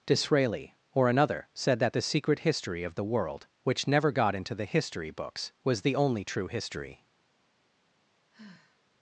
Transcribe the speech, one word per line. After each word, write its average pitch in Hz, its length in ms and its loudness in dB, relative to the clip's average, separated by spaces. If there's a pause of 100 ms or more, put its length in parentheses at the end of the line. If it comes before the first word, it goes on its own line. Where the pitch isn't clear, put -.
Disraeli, 135 680 2 (180)
or 127 160 6
another, 127 440 2
said 127 260 2
that 117 140 2
the 135 100 0
secret 147 380 0
history 90 440 -2
of 85 120 -6
the 104 80 -4
world, 95 440 -2 (160)
which - 240 0
never 147 240 4
got 107 240 2
into 95 200 -6
the 104 100 -4
history 90 440 -2
books, - 420 -10 (120)
was 120 180 2
the 135 140 0
only 127 280 2
true 92 240 -4
history. 71 560 -8 (2000)